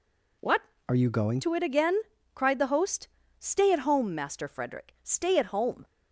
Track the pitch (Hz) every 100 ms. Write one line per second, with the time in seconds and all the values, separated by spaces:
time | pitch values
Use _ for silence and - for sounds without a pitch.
0 | _ _ _ _ 202 427 _ _ - 127
1 | 123 110 107 123 330 339 - 277 330 392
2 | - _ _ - 262 262 269 285 381 -
3 | - _ _ _ - - 392 339 262 285
4 | 214 156 143 - 143 - 123 - - _
5 | - - 349 370 202 202 240 - - _
6 | _